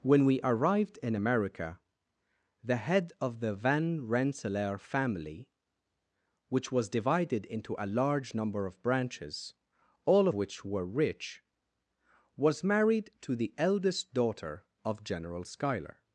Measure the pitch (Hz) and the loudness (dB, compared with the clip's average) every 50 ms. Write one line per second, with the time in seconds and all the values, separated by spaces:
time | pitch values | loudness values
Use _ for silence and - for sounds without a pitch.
0 | - 131 143 143 139 135 131 131 - 127 120 110 135 175 202 208 214 196 - - | 6 6 6 6 8 6 4 2 2 0 2 2 2 2 2 2 0 -2 -6 -6
1 | - 120 110 104 101 117 127 113 104 95 - - 85 80 90 _ _ _ _ _ | -4 -2 0 0 2 2 2 2 2 0 -4 -6 -8 -8 -8 _ _ _ _ _
2 | _ _ _ _ _ _ _ _ _ _ _ _ - 113 123 117 101 143 180 196 | _ _ _ _ _ _ _ _ _ _ _ _ -2 -2 -2 -2 0 2 2 2
3 | 180 170 - _ 139 127 117 113 117 110 101 98 107 131 143 151 165 170 170 156 | 2 0 -6 _ -4 -4 -4 -2 -2 -4 -2 0 2 2 4 4 2 0 -2 -4
4 | 127 107 113 123 131 143 139 - - 104 98 101 104 101 101 98 - - - 135 | -2 0 0 2 2 0 -2 -2 -4 -2 -2 0 0 -2 -2 -6 -8 -4 -2 0
5 | 135 127 104 85 78 78 78 90 127 _ _ _ _ _ _ _ _ _ _ _ | 0 0 -2 -4 -6 -8 -10 -12 -16 _ _ _ _ _ _ _ _ _ _ _
6 | _ _ _ _ _ _ _ _ _ _ 127 127 - - 131 127 113 98 - 117 | _ _ _ _ _ _ _ _ _ _ -2 -2 -2 0 0 0 0 0 -2 0
7 | 101 131 156 175 175 170 127 107 95 - 113 110 - - 110 - 104 98 104 120 | 2 2 2 2 0 0 -2 -4 -2 -4 -8 -8 -6 -6 -6 -4 -4 -2 0 0
8 | 131 143 143 143 127 - - 113 110 107 101 104 98 92 90 _ - 120 127 131 | 2 2 0 -2 -4 -4 -4 -4 -2 -2 -2 -2 -4 -4 -8 _ 0 0 0 0
9 | 127 123 - - - 76 - - - - _ _ _ _ _ _ _ _ _ _ | 0 -4 -6 -10 -10 -10 -10 -12 -12 -16 _ _ _ _ _ _ _ _ _ _
10 | _ 151 185 202 196 180 110 101 101 - - - - 98 101 98 90 90 101 139 | _ 4 6 6 6 4 2 2 -2 -2 -4 -12 -8 -4 -2 -2 -2 -2 0 0
11 | 156 123 104 _ - - - - _ _ _ _ _ _ _ _ _ _ _ _ | 0 0 0 _ -10 -14 -14 -16 _ _ _ _ _ _ _ _ _ _ _ _
12 | _ _ _ _ _ _ _ - 135 156 147 - - 190 202 214 214 220 226 220 | _ _ _ _ _ _ _ 2 2 2 2 2 0 0 2 4 4 4 2 0
13 | 208 - _ _ - - 127 117 117 - _ - 151 185 196 202 180 190 - - | -2 -8 _ _ -6 -4 -2 -2 -2 -4 _ 0 0 0 2 2 0 0 -2 -2
14 | - _ - 127 120 113 104 - - 78 76 - _ _ _ _ _ 110 107 104 | -8 _ 0 0 0 0 0 -4 -8 -10 -10 -10 _ _ _ _ _ -4 -4 -4
15 | 104 - 98 85 82 85 87 87 90 - - _ - 143 127 98 71 - - _ | -4 -6 -4 -4 -4 -6 -8 -8 -8 -10 -8 _ -2 -2 -2 -2 -6 -10 -14 _
16 | _ _ | _ _